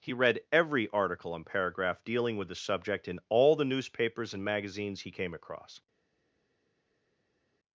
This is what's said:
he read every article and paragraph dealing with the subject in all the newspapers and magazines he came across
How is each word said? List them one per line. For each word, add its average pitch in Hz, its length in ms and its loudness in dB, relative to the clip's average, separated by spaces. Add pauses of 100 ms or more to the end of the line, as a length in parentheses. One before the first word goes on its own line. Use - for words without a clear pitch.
he 127 120 -8
read 120 380 4
every 147 420 4
article 90 420 0
and 80 100 -10
paragraph 90 600 -2
dealing 117 320 -2
with 98 100 -4
the 90 80 -10
subject 98 540 -4
in 90 180 -8
all 139 300 6
the 151 80 0
newspapers 117 680 -2
and 98 120 -8
magazines 101 560 -4
he 92 100 -12
came 87 220 -6
across - 480 -14 (1900)